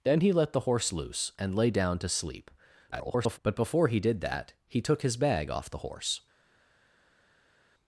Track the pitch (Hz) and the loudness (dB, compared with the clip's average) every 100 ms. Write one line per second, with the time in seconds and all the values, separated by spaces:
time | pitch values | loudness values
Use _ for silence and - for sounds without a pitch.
0 | 127 160 196 175 156 131 127 120 - 85 | 4 4 4 4 2 0 2 0 0 -2
1 | 64 - - - 98 95 120 101 92 87 | -6 -6 -8 -4 -2 2 4 4 2 0
2 | 90 - 80 - - - _ - _ - | -2 -4 -4 -10 -16 -20 _ -20 _ -10
3 | - 123 113 - 110 104 113 160 160 110 | -4 -2 -2 -2 -4 -2 0 2 4 4
4 | 110 107 67 69 - _ _ 120 - 151 | 2 0 -2 -4 -8 _ _ -4 0 0
5 | 131 117 143 85 73 62 - - - - | 0 0 0 0 -2 -6 -6 -10 -10 -8
6 | - - _ _ _ _ _ _ _ _ | -6 -8 _ _ _ _ _ _ _ _
7 | _ _ _ _ _ _ _ _ | _ _ _ _ _ _ _ _